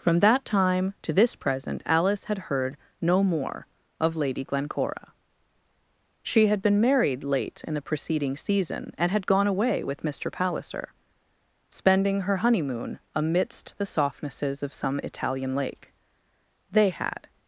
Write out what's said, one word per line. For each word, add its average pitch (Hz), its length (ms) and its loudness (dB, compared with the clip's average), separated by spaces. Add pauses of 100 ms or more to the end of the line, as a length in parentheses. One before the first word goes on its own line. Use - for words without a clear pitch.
From 170 200 4
that 220 240 4
time 190 580 2
to 156 100 -4
this 202 220 4
present 135 500 -4
Alice 180 400 0
had 202 220 -4
heard 131 300 -2 (240)
no 175 200 2
more 170 460 -2 (320)
of 160 160 0
Lady 135 300 -2
Glencora. 139 680 -4 (1120)
She 214 240 4
had 202 140 2
been 202 180 4
married 208 460 2
late 135 420 -2
in 156 80 -4
the 147 60 -2
preceding 147 560 -2
season - 600 -2
and 175 140 0
had 202 160 -2
gone 202 220 2
away 202 340 0
with - 220 -6
Mister 147 260 -4
Palliser, - 640 -6 (760)
spending 196 520 2
her 190 160 0
honeymoon 139 640 0 (120)
amidst 160 640 -2
the 202 80 -2
softnesses 143 760 -2
of 139 100 -6
some 139 300 -2
Italian 131 500 -4
lake. - 380 -6 (800)
They 202 200 4
had - 380 -8 (180)